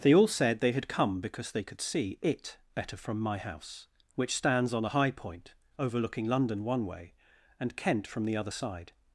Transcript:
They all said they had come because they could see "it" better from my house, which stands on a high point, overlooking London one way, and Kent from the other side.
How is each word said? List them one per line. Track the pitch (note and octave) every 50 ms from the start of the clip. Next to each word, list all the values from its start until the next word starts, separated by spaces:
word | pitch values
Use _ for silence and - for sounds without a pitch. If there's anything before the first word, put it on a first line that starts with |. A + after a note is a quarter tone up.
They | - C#3+ D3
all | F#3 A3
said | G#3 - - C#3+ A#2 A#2 A2
they | C3 B2
had | B2 C3+ -
come | - - - D3+ G#2 F#2+ F#2
because | F#2 G#2+ - - A2 -
they | - A2 G2
could | - - -
see | - - - E3+ A2+ F#2+ - -
"it" | - E3 B2+ - - - - _ _ _ _
better | - G#2 - -
from | G2 - - A2 G#2+
my | A2 G#2+ G#2
house, | G2 - G#2+ E2 D2 - - - - - _ _ _ _ _ _
which | - B2+ - -
stands | - - D3 B2+ B2 B2 B2 A#2+
on | A2+ A2
a | A2 -
high | C#3+ C#3 C3+
point, | C3+ - - G2+ E2+ F2 - - - _ _ _ _ -
overlooking | C#3+ B2+ A2+ A#2+ A2+ A2+ - - A2
London | A2+ B2 C3+ C3 A2+ G#2+ G2+ G#2
one | A#2 B2+ B2+ A2
way, | F2+ E2+ E2+ F2 F2 _ _ _ _ _ _ _ _ _ _
and | C3 A#2+ -
Kent | - - G3 C#3+ G#2+ F#2+
from | - - B2 G#2+
the | A2 A2
other | G#2+ G#2 G#2
side. | - - - A2+ F#2 E2+ E2 - _ _ _ _